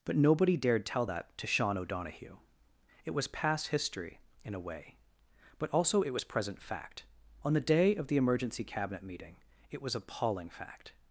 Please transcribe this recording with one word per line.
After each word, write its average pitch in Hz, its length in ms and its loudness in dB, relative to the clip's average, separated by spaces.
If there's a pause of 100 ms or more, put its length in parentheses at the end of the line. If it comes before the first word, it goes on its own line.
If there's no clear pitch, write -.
But - 120 -2
nobody 160 420 6
dared 120 280 2
tell 123 200 0
that 87 320 -6
to - 100 -8
Sean 101 300 2
O'Donohue! 90 600 -8 (640)
It 160 100 -6
was 139 120 0
past - 420 0
history, 85 520 -4 (240)
in 107 80 -6
a 98 60 -4
way, 85 400 -10 (600)
but 156 120 -2
also 175 320 4
it 143 80 0
was 123 140 -2
present 101 360 -2
fact. - 440 -8 (380)
On 151 120 2
the 151 60 4
day 175 340 4
of 156 140 -4
the 143 80 2
emergency 123 480 2
cabinet 95 380 -4
meeting 87 340 -12 (340)
it 143 120 -10
was 131 120 -4
appalling 101 540 -2
fact. - 440 -16 (180)